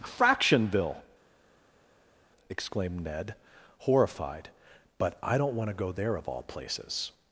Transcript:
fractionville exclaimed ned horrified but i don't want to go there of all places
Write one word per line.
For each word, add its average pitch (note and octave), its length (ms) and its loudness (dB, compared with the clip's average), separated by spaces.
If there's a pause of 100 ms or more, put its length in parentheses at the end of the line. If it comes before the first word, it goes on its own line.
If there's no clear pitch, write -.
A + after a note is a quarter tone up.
fractionville A2 1000 4 (1500)
exclaimed F2+ 500 -4
ned D#2+ 340 -6 (460)
horrified F#2+ 680 2 (500)
but F2+ 200 0
i A#2+ 180 0
don't C#3+ 160 0
want A2+ 140 -2
to G2+ 60 -4
go F#2+ 180 -2
there G2+ 220 -2
of D#2 140 -6
all B1 160 -8
places - 680 -8 (200)